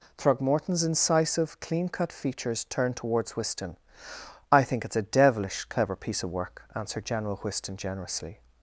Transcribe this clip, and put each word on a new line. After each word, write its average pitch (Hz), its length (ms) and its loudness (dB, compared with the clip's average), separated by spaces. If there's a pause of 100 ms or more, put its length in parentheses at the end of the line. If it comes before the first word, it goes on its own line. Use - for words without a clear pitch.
(180)
Throgmorton's 147 640 2
incisive, 160 760 2
clean 170 300 -2
cut - 220 -4
features 123 540 -4
turned 127 300 0
towards 113 400 0
Whiston. 98 420 -4 (720)
"I 143 120 8
think 120 200 -2
it's - 140 -4
a 113 40 2
devilish 113 640 4
clever 101 300 0
piece - 280 -4
of 90 80 -4
work!" 90 320 -6 (120)
answered 107 300 -6
General 107 320 -2
Whiston, 98 400 -6
generously. 95 640 -6 (240)